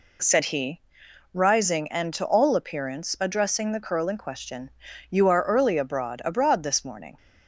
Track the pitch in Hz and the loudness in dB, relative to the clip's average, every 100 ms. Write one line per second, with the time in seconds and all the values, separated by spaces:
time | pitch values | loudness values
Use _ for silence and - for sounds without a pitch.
0 | _ _ - 165 - 151 131 170 _ _ | _ _ 2 2 2 -4 -6 -10 _ _
1 | - - _ 180 190 226 185 160 151 170 | -20 -20 _ 0 4 4 2 -2 -2 -4
2 | 170 - 190 208 294 202 - 151 135 135 | -4 -6 0 4 4 2 -2 -8 -6 -8
3 | 165 - 190 208 202 - 214 214 214 165 | -8 -4 -2 0 -2 -2 -4 -6 -4 -2
4 | 170 208 - 135 - 127 131 _ - - | -2 -4 -8 -12 -10 -10 -12 _ -20 -20
5 | - 190 196 175 - 226 262 160 135 139 | -2 4 6 6 4 2 4 2 0 -2
6 | 123 123 165 175 294 233 147 - 135 107 | -4 -4 -4 2 2 2 0 -4 -6 -12
7 | 78 - _ _ | -16 -18 _ _